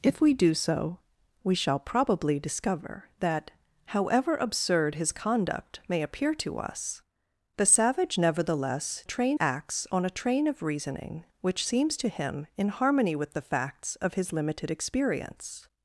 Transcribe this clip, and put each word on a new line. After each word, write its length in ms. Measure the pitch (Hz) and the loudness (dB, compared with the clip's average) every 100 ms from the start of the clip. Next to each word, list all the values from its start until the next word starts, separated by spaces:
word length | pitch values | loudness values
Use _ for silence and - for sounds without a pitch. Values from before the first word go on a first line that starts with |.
If 180 | 269 - | 2 4
we 120 | 302 | 4
do 200 | - 170 | 6 4
so, 460 | 156 - - 156 180 _ _ _ _ | 4 0 0 -2 -6 _ _ _ _
we 120 | 190 | 0
shall 240 | 185 - 139 | 0 2 0
probably 600 | - 233 269 190 151 143 | 0 0 2 2 2 0
discover 680 | - - 208 175 - - - _ | -2 -4 -2 -4 -6 -14 -18 _
that, 320 | 175 156 - _ _ _ | 0 0 -4 _ _ _
however 500 | - 208 190 247 262 | -4 0 4 2 2
absurd 600 | 320 233 - - 175 151 | 0 -2 -2 2 2 2
his 160 | 151 160 | 0 -4
conduct 680 | - 214 233 180 - - - - | -2 0 0 0 -2 -8 -18 -4
may 140 | 175 | -2
appear 320 | 151 - 285 | -2 -2 -2
to 220 | 311 - 131 | -2 -4 -4
us, 440 | - - - - _ _ _ _ _ - | -6 -6 -8 -10 _ _ _ _ _ 2
the 80 | |
savage 540 | 196 - 226 277 359 - | 6 6 6 2 0 2
nevertheless 880 | 170 160 170 156 131 131 - - | 2 2 0 0 0 -4 -6 -10
train 360 | - - 247 294 | -8 -2 0 2
acts 480 | 156 131 - - - | 0 0 -6 -8 -2
on 160 | 185 185 | -2 -2
a 40 | |
train 360 | - 247 262 302 | -2 0 2 0
of 160 | - | 0
reasoning 600 | 160 147 143 - - 160 - _ 185 | -4 -2 -4 -8 -8 -12 -14 _ -4
which 180 | 185 | -2
seems 320 | - 240 311 - | -2 0 0 0
to 120 | 226 | -4
him 400 | - 143 143 147 - | -2 -6 -6 -10 -4
in 120 | 202 | -4
harmony 440 | - 262 285 202 | 0 2 4 2
with 200 | 151 147 | 0 -2
the 60 | 151 | -6
facts 540 | - 135 135 - - - | -2 -2 -2 -8 -12 -4
of 120 | 180 | -2
his 180 | 190 185 | -2 -2
limited 360 | 160 151 156 156 | 0 -2 -4 -6
experience. 1000 | 160 - 254 269 147 - - - - - _ | -6 -4 -2 -2 -2 -6 -14 -16 -16 -20 _